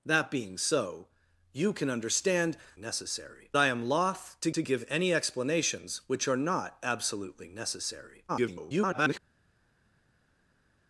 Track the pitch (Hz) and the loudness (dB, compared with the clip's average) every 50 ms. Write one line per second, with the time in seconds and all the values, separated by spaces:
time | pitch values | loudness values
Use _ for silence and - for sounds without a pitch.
0 | _ - 156 160 147 - - 131 110 95 92 90 - - 160 139 107 90 80 82 | _ 4 4 4 4 2 -2 -4 -4 -4 -6 -4 0 2 2 2 2 0 -4 -10
1 | 92 _ _ _ _ _ _ _ _ _ _ 127 170 208 190 - 156 135 123 117 | -14 _ _ _ _ _ _ _ _ _ _ 0 0 0 0 0 -2 0 0 -2
2 | 107 113 - - - 185 185 175 170 165 147 - - - - - 104 113 - - | 0 0 0 2 2 2 2 4 2 0 -2 -4 -12 -20 -18 -10 -8 -6 -6 -6
3 | 92 - - - 76 - - - - - - 143 143 135 123 120 117 120 139 165 | -4 -6 -8 -8 -8 -12 -18 -20 -14 0 4 4 4 4 4 0 0 2 2 4
4 | 180 185 185 - - - - _ - 165 156 165 151 123 131 120 113 - 139 160 | 4 2 0 -4 -12 -16 -12 _ -2 0 0 0 2 2 2 0 2 -2 0 2
5 | 180 180 170 151 - - - 127 123 139 165 170 143 - - 90 87 90 - - | 2 4 4 2 2 0 -2 -2 0 2 2 2 2 0 -2 -4 -8 -10 -10 -10
6 | _ - 135 123 - 143 127 127 143 170 185 147 95 - - _ - 123 120 110 | _ -4 -2 0 2 0 2 2 2 0 0 -2 -2 -6 -10 _ -2 -2 -2 0
7 | - - 117 101 98 90 - - 87 82 90 107 117 - - - - - - 73 | -2 -4 -4 -4 -6 -8 -10 -14 -18 -14 -10 -8 -6 -6 -6 -4 -6 -8 -8 -10
8 | - - - - _ - 165 117 120 110 90 85 80 82 135 180 - 190 180 - | -16 -18 -20 -20 _ -4 0 0 0 0 -2 -8 -8 -2 0 2 2 2 2 2
9 | 151 165 - - _ _ _ _ _ _ _ _ _ _ _ _ _ _ _ _ | 2 2 2 -2 _ _ _ _ _ _ _ _ _ _ _ _ _ _ _ _
10 | _ _ _ _ _ _ _ _ _ _ _ _ _ _ _ _ _ | _ _ _ _ _ _ _ _ _ _ _ _ _ _ _ _ _